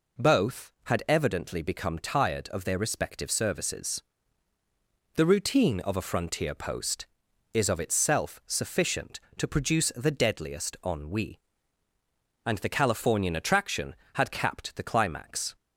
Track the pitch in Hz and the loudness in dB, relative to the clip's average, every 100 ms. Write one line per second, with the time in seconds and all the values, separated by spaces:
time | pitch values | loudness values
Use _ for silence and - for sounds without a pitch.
0 | _ - 135 131 107 - - _ - 117 | _ 2 4 6 4 -2 -16 _ -2 0
1 | - 156 135 90 - 87 78 85 85 82 | 4 2 4 0 -4 -4 -4 -2 -2 -4
2 | - 143 110 71 - 98 95 92 110 - | -2 0 2 -2 -6 -6 -2 -2 -2 -2
3 | 87 - 71 - 107 82 - - - - | -6 -4 -4 0 0 -2 -6 -6 -6 -8
4 | _ _ _ _ _ _ _ _ _ _ | _ _ _ _ _ _ _ _ _ _
5 | _ - 160 202 - 277 202 95 95 95 | _ 0 4 4 4 4 4 2 0 -2
6 | - 92 85 - 78 71 - 60 - - | 0 -2 -2 -2 -4 -4 -6 -6 -4 -6
7 | - _ _ _ _ 113 104 85 80 - | -8 _ _ _ _ 0 2 0 -2 0
8 | - 139 73 - _ - - - 175 - | 2 2 0 -10 _ -6 -2 0 0 -2
9 | - - _ - - 156 131 160 - 123 | -8 -16 _ -6 -2 0 2 2 2 0
10 | 139 139 117 - 73 71 - - 92 78 | -2 2 0 0 -8 -6 -8 -6 -4 -4
11 | 73 104 92 - _ _ _ _ _ _ | -4 -4 -4 -10 _ _ _ _ _ _
12 | _ _ _ _ 117 107 110 - 135 110 | _ _ _ _ -4 -2 -2 2 2 4
13 | 127 107 92 80 - 196 - - 69 - | 2 4 2 0 2 2 2 -6 -6 -10
14 | _ - 131 - - - - - - 120 | _ -2 -2 0 -2 -2 -12 -10 0 2
15 | 101 71 - - - - _ | 2 -2 -8 -8 -8 -10 _